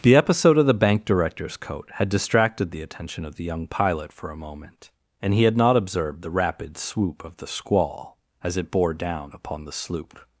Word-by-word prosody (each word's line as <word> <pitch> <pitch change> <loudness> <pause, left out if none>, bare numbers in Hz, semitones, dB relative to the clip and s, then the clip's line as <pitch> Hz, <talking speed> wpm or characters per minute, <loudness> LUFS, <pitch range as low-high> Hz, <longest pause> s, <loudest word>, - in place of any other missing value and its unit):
The 125 +1 +9
episode 165 +1 +6
of 155 - +7
the 130 - +6
bank 105 0 +3
director's 90 -7 -1
coat - - -10
had 100 - -1
distracted 100 0 +2
the 80 - -9
attention 80 +1 -10
of 75 -1 -12
the 85 - -10
young 80 -1 -6
pilot 85 -7 -1
for - - -11
a - - -13
moment, 75 -1 -16 0.3
and 100 - -1
he 110 +3 +4
had 115 0 +5
not 120 +2 +6
observed 85 -6 -3
the 80 - -8
rapid 90 +1 -2
swoop 95 -7 -4
of - - -16
the - - -12
squall, - - -2 0.3
as 90 +1 -3
it 85 -3 -4
bore 90 -4 +1
down 80 -3 -6
upon 75 +1 -11
the 75 - -14
sloop. - - -7
90 Hz, 210 wpm, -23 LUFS, 80-110 Hz, 0.3 s, The